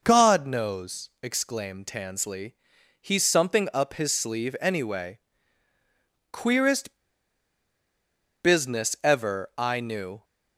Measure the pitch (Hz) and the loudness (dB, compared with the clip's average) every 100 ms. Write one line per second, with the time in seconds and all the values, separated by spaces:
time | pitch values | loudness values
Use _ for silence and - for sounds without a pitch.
0 | - 233 226 185 139 123 107 95 90 - | 6 8 8 6 2 -2 -2 -4 -8 -12
1 | - _ 123 - - 113 101 95 95 110 | -16 _ -6 -6 -4 -6 -6 -8 -10 -8
2 | 95 95 104 95 107 _ _ _ _ _ | -8 -6 -6 -6 -10 _ _ _ _ _
3 | - 196 - 170 180 214 190 131 139 - | -4 0 4 2 4 2 0 -2 -2 -2
4 | 151 - 117 113 120 131 180 175 113 95 | -2 -2 -2 -4 -4 -2 -2 -2 -4 -6
5 | 87 104 _ _ _ _ _ _ _ _ | -8 -14 _ _ _ _ _ _ _ _
6 | _ _ _ - 240 254 269 269 - _ | _ _ _ -4 0 4 2 0 -4 _
7 | _ _ _ _ _ _ _ _ _ _ | _ _ _ _ _ _ _ _ _ _
8 | _ _ _ _ 175 170 127 117 113 - | _ _ _ _ 4 4 2 -4 -4 0
9 | 147 139 110 98 92 - 123 123 117 107 | 2 2 0 -4 -8 -4 -2 -2 -4 -6
10 | 92 104 _ _ _ | -8 -12 _ _ _